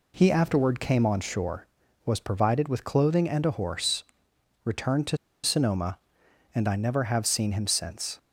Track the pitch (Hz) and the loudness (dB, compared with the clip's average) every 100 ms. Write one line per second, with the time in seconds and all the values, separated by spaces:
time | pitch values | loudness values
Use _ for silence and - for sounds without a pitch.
0 | _ - 185 165 165 151 131 127 - 127 | _ 2 4 4 2 2 2 0 0 2
1 | 110 101 - 101 85 82 - _ _ _ | 4 0 -2 -4 -4 -6 -14 _ _ _
2 | - 110 - 98 110 120 147 123 - 139 | -4 -4 -2 2 2 2 0 -4 0 2
3 | 147 170 170 151 156 113 90 - - - | 4 2 0 0 -2 -2 -6 -4 -4 -4
4 | - _ _ _ _ _ - - - 139 | -10 _ _ _ _ _ -6 -4 0 0
5 | 147 156 _ _ - 156 120 95 87 - | -2 -6 _ _ -2 0 2 0 -4 -6
6 | _ _ _ _ _ 117 107 101 113 139 | _ _ _ _ _ -2 0 0 0 -2
7 | 113 117 - - 107 101 101 - 85 - | 0 -2 0 0 0 -2 -2 -4 -6 -10
8 | - - _ | -12 -12 _